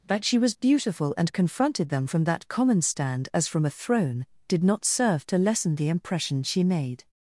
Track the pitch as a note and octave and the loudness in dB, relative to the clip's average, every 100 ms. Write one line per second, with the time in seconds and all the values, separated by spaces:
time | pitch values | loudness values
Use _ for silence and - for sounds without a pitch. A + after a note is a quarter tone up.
0 | - G#3 - A#3+ B3 - B3+ C#4+ A3+ E3 | -4 -4 0 2 2 2 2 2 0 -2
1 | D3 D#3+ E3+ - F3 - C#4 C#4+ D3+ C#3 | -2 0 0 2 0 2 0 0 -2 -2
2 | C3+ E3+ E3 E3 - - B3+ G3+ - - | 0 0 0 -2 -4 0 2 2 0 -2
3 | C#3 B2+ C3 F3 - D#3+ D3+ - - A#3 | -4 -4 -2 -2 0 0 0 -2 -2 0
4 | D3+ B2 C3 - - F3+ F#3 G#3 - - | 0 -4 -8 -16 -4 2 2 2 -2 0
5 | A#3+ D#3 - F#3 F#3+ A3 F3+ D3+ D3+ F3 | 2 0 0 0 2 0 -2 0 0 -2
6 | - F3 - C#3 C3+ F#3 F3+ F3 C3 B2 | -2 -4 -2 -2 -2 0 2 0 -2 -8
7 | _ _ | _ _